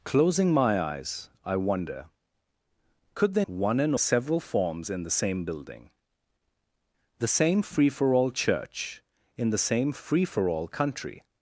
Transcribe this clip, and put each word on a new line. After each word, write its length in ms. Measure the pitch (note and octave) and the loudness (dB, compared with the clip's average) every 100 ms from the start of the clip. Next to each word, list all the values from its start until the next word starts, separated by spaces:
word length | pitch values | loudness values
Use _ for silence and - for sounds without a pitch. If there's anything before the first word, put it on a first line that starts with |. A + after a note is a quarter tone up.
Closing 480 | - C3+ E3+ F3+ F#3 | 2 4 4 4 4
my 300 | D3+ B2 G2+ | 4 4 4
eyes 480 | D#2+ C#2+ C2+ - - _ | 0 -4 -8 -12 -14 _
I 100 | - | -4
wonder, 520 | F#2+ F#2+ F#2+ E2 C2+ D2 _ _ _ _ _ _ _ _ _ _ | 0 0 0 -2 -8 -12 _ _ _ _ _ _ _ _ _ _
could 200 | - G3+ | 0 0
they 120 | G3 G3 | 2 -2
one 340 | F#2 G2+ A#2+ | 0 0 2
and 160 | D3+ C3+ | 2 0
several 440 | - B2 C3 E3 | 2 0 2 -4
forms 480 | - G#2+ F2+ D#2+ F2+ | 0 0 0 -4 -6
in 140 | F#2 | -6
the 80 | E2 | -4
same 340 | - G2+ F#2 | -2 -2 -2
building? 460 | E2+ D#2+ C2+ A#1 A#1 _ _ _ _ _ _ _ _ _ _ _ _ _ | -4 -6 -10 -16 -20 _ _ _ _ _ _ _ _ _ _ _ _ _
The 80 | A2+ | -2
same 360 | - D#3+ G3 | 2 2 2
"free 260 | - - C#3+ | 0 2 2
for 260 | - C3+ | 2 2
all" 160 | B2+ B2+ | 2 2
church 720 | - - E2+ - - - - _ _ _ - | 0 0 0 -2 -10 -12 -12 _ _ _ -4
in 140 | A#2 | -2
the 80 | G#2+ | 0
same 340 | - A#2 C3+ | 0 0 -2
"free 320 | C#3 - E3+ | -4 -2 0
for 240 | F#3 - F#2 | 0 0 0
all" 180 | D#2+ E2+ | 0 -4
country. 560 | - C#3+ B2+ C#2 - _ _ | -2 -4 -4 -12 -14 _ _